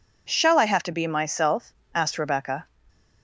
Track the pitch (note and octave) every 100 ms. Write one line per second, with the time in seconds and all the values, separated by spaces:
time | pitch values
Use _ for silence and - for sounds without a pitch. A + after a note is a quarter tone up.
0 | _ _ - - D#4+ E4 G#3+ F#3+ - E3
1 | E3 D3+ D#3 - D3+ G#3 - _ _ E3+
2 | D#3 - D3 C#3 C#3 C#3 - _ _ _
3 | _ _